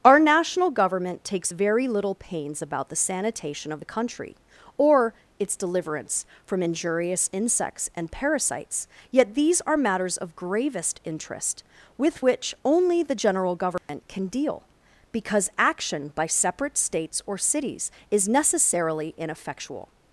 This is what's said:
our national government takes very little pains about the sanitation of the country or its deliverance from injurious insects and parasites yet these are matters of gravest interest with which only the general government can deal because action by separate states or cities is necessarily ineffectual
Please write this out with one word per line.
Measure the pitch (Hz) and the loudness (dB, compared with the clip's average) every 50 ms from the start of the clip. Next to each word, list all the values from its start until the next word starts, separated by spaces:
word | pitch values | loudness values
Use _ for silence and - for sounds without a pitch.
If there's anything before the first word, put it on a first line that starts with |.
| - | 10
our | 247 269 302 | 10 10 10
national | 311 302 302 330 330 - - 370 359 359 | 8 8 6 4 4 2 0 0 0 2
government | 254 220 196 185 185 185 180 180 175 - _ | 2 2 2 2 2 -2 -2 -4 -6 -8 _
takes | - 202 180 - - | -6 -6 -4 -4 -6
very | 180 170 202 208 214 240 254 | -2 0 2 2 2 2 0
little | 254 220 208 196 196 196 | 0 -2 0 -2 -2 -4
pains | _ - - 185 160 143 143 151 - | _ -10 -8 -8 -6 -6 -6 -8 -8
about | 165 147 147 135 135 | -8 -6 -4 -6 -6
the | _ 143 | _ -4
sanitation | - - - 190 185 196 226 220 - - 147 143 - - 151 | -4 -2 -2 -2 -2 -2 -2 -4 -4 -8 -8 -8 -8 -8 -8
of | 156 147 | -8 -8
the | 160 | -10
country | - - 220 233 240 - - 131 - - _ _ _ - - - - _ | -8 -6 -4 -4 -4 -6 -10 -12 -14 -14 _ _ _ -20 -20 -20 -12 _
or | - 285 302 302 269 233 226 - _ _ _ _ _ | 2 4 6 6 6 4 2 -2 _ _ _ _ _
its | 202 - - | -4 -4 -4
deliverance | - 196 180 180 180 165 160 151 143 110 - - - - _ - - _ | -4 -4 -2 -2 -2 -2 -2 -6 -6 -6 -6 -6 -8 -8 _ -20 -20 _
from | - 196 185 | -4 -2 0
injurious | 180 170 165 165 - 170 165 165 170 175 185 170 - - | 0 0 -2 -2 -2 -2 -2 -2 -2 -2 -2 -2 -2 -2
insects | - 190 226 240 - - 175 - _ - - - _ | -2 -2 0 0 0 0 -2 -4 _ -8 -10 -8 _
and | 180 165 165 | -8 -8 -8
parasites | - - 269 285 311 269 - - 123 135 - _ - - - _ - - - _ | -6 -4 -2 0 0 0 -2 -4 -4 -6 -8 _ -8 -8 -8 _ -18 -20 -14 _
yet | - 262 247 202 214 | 4 4 4 4 2
these | 285 294 311 359 - | 2 2 4 2 2
are | - - 311 | 2 2 2
matters | 311 262 208 190 185 185 180 170 - | 2 4 2 2 0 0 -2 -4 -6
of | 190 175 - | -6 -10 -8
gravest | - 180 175 190 220 262 294 247 180 165 - - - | -10 -6 -2 -2 0 0 -2 -4 -2 -4 -4 -6 -6
interest | _ 170 156 156 - - - - - - - - _ _ _ - - _ _ | _ -8 -8 -8 -8 -10 -10 -6 -6 -6 -6 -8 _ _ _ -20 -20 _ _
with | - 262 330 - - | 0 0 0 0 2
which | 254 254 269 - - - - _ _ | 2 2 2 2 -4 -10 -10 _ _
only | 262 302 359 370 359 349 349 330 | 2 4 4 4 4 2 2 0
the | 294 277 | 0 -2
general | 202 - 214 190 190 185 180 180 | 2 2 2 2 2 0 0 0
government | 175 185 180 175 180 _ - 147 - _ - | 0 -2 -2 -2 -4 _ -8 -12 -12 _ -12
can | - 196 190 | -8 -6 -6
deal | 185 196 254 294 285 - - _ _ _ _ _ _ _ _ _ _ | -4 -2 -2 -2 -2 -4 -6 _ _ _ _ _ _ _ _ _ _
because | - 226 - - 208 208 190 - _ - | -6 -6 -4 0 0 0 0 0 _ 2
action | 220 285 320 - - - 185 151 139 151 - | 2 2 2 -2 -6 -6 -6 -6 -6 -6 -4
by | - 160 | -4 -2
separate | 165 - - - 180 - - 277 285 _ | 0 0 0 0 0 0 -2 -6 -4 _
states | - - - - 170 165 - - - - | -2 -2 -2 -2 -4 -4 -4 -8 -8 -6
or | - 202 185 | -6 -6 -4
cities | - - - 302 294 208 131 - - - - - - _ | -2 0 0 0 -2 -2 -6 -6 -10 -10 -10 -16 -4 _
is | 208 208 185 202 | 0 2 2 4
necessarily | 233 277 302 - - 330 - - - 175 165 160 160 156 156 160 - | 4 4 4 2 2 2 2 2 2 0 0 0 -2 -2 -6 -8 -8
ineffectual | - 165 160 147 - - 151 139 - - - 139 98 92 _ _ _ _ _ | -8 -8 -8 -8 -8 -8 -10 -10 -10 -12 -12 -12 -14 -14 _ _ _ _ _